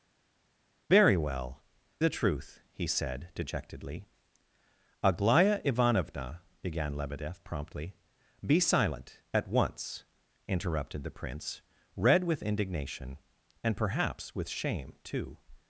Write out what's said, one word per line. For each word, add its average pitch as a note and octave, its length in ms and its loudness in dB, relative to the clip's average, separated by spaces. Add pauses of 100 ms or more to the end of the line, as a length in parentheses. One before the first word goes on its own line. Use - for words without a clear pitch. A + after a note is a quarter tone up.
(880)
"Very F3+ 280 8
well! C2 460 -2 (380)
The D#3+ 80 4
truth," D#2+ 520 0 (120)
he E2+ 160 -4
said, C2+ 460 -4
dejectedly. D2 720 -8 (960)
"Aglaya A#2+ 600 4
Ivanovna..." G#2 760 0 (200)
began D#2 340 -2
Lebedeff, D2 480 -6
promptly. D2+ 500 -6 (520)
"Be D3+ 140 4
silent! F#2+ 600 0 (120)
At G#2+ 140 2
once!" F#2+ 560 -2 (440)
interrupted D#2 540 -2
the D2+ 80 -6
prince, - 520 -10 (340)
red C3+ 280 4
with E3 180 -2
indignation, E2 760 -4 (460)
and A2 120 0
perhaps G#2+ 600 -4
with G#2 120 -2
shame, F2+ 540 -6
too. - 360 -8 (320)